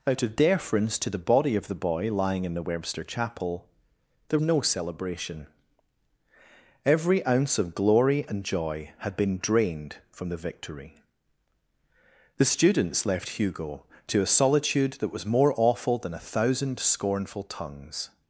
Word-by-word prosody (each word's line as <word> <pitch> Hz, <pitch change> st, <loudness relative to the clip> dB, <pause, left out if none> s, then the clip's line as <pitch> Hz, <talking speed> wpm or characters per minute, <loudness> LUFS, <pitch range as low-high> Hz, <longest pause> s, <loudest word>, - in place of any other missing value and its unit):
Out 130 Hz, -1 st, +1 dB
of 110 Hz, -2 st, -2 dB
deference 110 Hz, -, +2 dB
to -, -, -3 dB
the 100 Hz, -, -4 dB
body 120 Hz, -, +3 dB
of 105 Hz, -, -3 dB
the 100 Hz, -, -5 dB
boy 90 Hz, +5 st, -2 dB
lying 95 Hz, -2 st, -1 dB
in 85 Hz, -2 st, -5 dB
the 85 Hz, -, -4 dB
Webster 85 Hz, 0 st, -5 dB
chapel 100 Hz, -7 st, -5 dB, 0.6 s
there 155 Hz, -, +2 dB
no 155 Hz, 0 st, +2 dB
celebration. 85 Hz, -, -3 dB, 1.4 s
Every 165 Hz, +6 st, +3 dB
ounce 130 Hz, +2 st, +2 dB
of 85 Hz, -4 st, -3 dB
glory 120 Hz, +8 st, +4 dB
and 100 Hz, -2 st, -6 dB
joy 80 Hz, -5 st, -4 dB
had 100 Hz, -3 st, -6 dB
been 100 Hz, -2 st, 0 dB
drained 90 Hz, -8 st, 0 dB
from 90 Hz, -1 st, -9 dB
the 85 Hz, -, -5 dB
victory. 85 Hz, 0 st, -11 dB, 1.4 s
The 135 Hz, -, +5 dB
students 140 Hz, -, +3 dB
left 95 Hz, -3 st, -3 dB
Hugo 80 Hz, -9 st, -4 dB, 0.2 s
to 105 Hz, -, +2 dB
a 95 Hz, -, +1 dB
solitude 140 Hz, -1 st, +4 dB
that -, -, -5 dB
was -, -, -8 dB
more 130 Hz, +6 st, +4 dB
awful 120 Hz, +1 st, +2 dB
than 85 Hz, -, -8 dB
a 80 Hz, -, -12 dB
thousand 130 Hz, +3 st, -1 dB
scornful 100 Hz, 0 st, 0 dB
tongues. 70 Hz, -5 st, -9 dB
105 Hz, 150 wpm, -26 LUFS, 85-130 Hz, 1.4 s, The